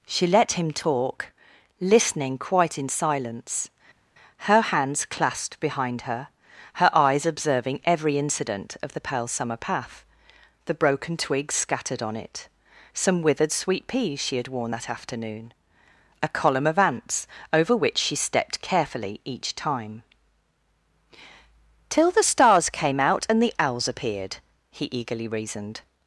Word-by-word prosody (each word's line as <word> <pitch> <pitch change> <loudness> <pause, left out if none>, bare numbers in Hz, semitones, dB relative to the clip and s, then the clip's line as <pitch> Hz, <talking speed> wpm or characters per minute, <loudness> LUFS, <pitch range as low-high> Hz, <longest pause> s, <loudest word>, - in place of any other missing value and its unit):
She 180 - +1
let 210 +6 +5
him 170 -3 -2
talk, 130 -2 -2 0.5
listening 180 - +3
quite 175 +3 +1
in 135 -2 -5
silence, 130 -7 -2 0.7
her 215 +2 +6
hands 145 -8 0
clasped - - -3
behind 130 -5 -3
her, 120 +1 -6 0.5
her 180 - +6
eyes 145 -1 +4
observing 140 -4 -1
every 155 -4 +2
incident 145 -9 -3
of - - -8
the - - -8
pale 120 -3 -4
summer 120 -1 -3
path, - - -6 0.6
the 170 - -2
broken 155 +1 0
twigs 140 -2 -2
scattered 125 -3 -2
on 110 -1 -5
it, 110 - -11 0.4
some 180 -3 +1
withered 155 0 +2
sweet 185 +3 -1
peas 215 - -2
she 130 - -1
had 120 - -4
worn 120 -3 -6
that 115 +2 -7
afternoon, 115 -2 -9 0.7
a 155 - +1
column 150 -2 +1
of 160 +4 +2
ants 160 -12 +1 0.2
over 160 +9 +4
which 440 - 0
she - - +2
stepped - - 0
carefully 130 - -2
each 125 -4 -6
time. 115 -6 -5 1.9
Till 320 +4 +5
the 435 +3 +5
stars 175 - +7
came 140 -4 -1
out 135 - +3
and 225 +1 +4
the 235 - +2
owls 120 -4 +1
appeared 100 -6 -5 0.3
he - - -6
eagerly 120 -2 -6
reasoned. 110 -1 -7
140 Hz, 140 wpm, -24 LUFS, 120-165 Hz, 1.9 s, stars